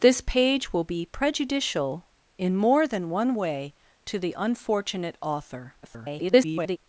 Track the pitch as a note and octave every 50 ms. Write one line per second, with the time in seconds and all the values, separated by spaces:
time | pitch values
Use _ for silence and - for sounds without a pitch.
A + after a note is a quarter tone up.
0 | - B3 B3+ - - - - B3+ B3+ C4 C4+ C4+ - - - E3+ E3 - F3+ E3+
1 | E3+ _ - - C#4 D4 D4 - C#4+ B3+ C#4 C#4 - - - E3 C#3+ C3+ C3+ F3
2 | - _ _ _ _ _ _ - F#3 F3+ F#3 F#3+ G#3 A#3 C4 D4+ D#4 - A#3 F#3+
3 | F3 E3 E3 G3 A#3 C4 B3+ G#3+ F#3+ E3 D3 C#3 C#3 C#3+ - _ _ _ _ _
4 | _ - - G3 F3+ F3 - - G3 A3+ A#3+ - - - G#3+ G3+ G3+ - - F#3
5 | F3 E3+ - _ - D#3 D3+ D3 C#3+ - - B2+ B2 B2+ - _ - - - A#2
6 | A2+ C#3+ D3 D3+ D#3+ F#3+ G#3+ B3+ B3+ D#3+ D#3+ E3+ E3 D3+ F3+ - _